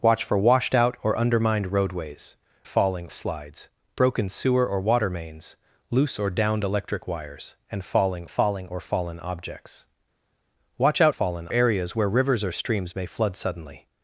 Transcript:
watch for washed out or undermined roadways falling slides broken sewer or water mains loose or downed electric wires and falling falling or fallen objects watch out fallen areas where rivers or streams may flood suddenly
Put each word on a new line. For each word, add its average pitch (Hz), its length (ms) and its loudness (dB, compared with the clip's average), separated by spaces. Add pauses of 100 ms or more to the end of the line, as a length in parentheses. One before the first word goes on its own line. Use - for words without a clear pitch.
watch 113 220 4
for 104 140 0
washed 120 360 4
out 123 300 2
or 110 140 0
undermined 113 540 0
roadways 87 640 -2 (300)
falling 95 460 0
slides 76 580 -6 (260)
broken 123 320 2
sewer 127 380 2
or 98 160 -2
water 110 280 2
mains 82 460 -8 (340)
loose 135 300 0
or 101 100 0
downed 107 340 0
electric 98 440 -2
wires 76 480 -8 (140)
and 98 140 -6
falling 92 440 0
falling 101 400 -2
or 87 140 -6
fallen 85 400 -4
objects 85 640 -8 (920)
watch 147 240 4
out 156 140 6
fallen 87 400 -2
areas 101 460 2
where 107 140 2
rivers 120 360 2
or 90 80 -2
streams 98 420 -2
may 92 120 -4
flood 104 300 -2
suddenly 82 500 -6 (160)